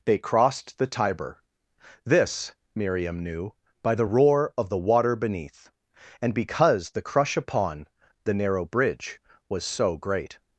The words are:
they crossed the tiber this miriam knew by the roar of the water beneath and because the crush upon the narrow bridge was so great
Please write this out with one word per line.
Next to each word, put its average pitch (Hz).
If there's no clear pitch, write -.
they 110
crossed -
the 131
tiber 90
this 127
miriam 90
knew 85
by 113
the 113
roar 143
of 107
the 98
water 117
beneath 104
and 120
because 117
the 107
crush -
upon 87
the 107
narrow 98
bridge 110
was 92
so 90
great 92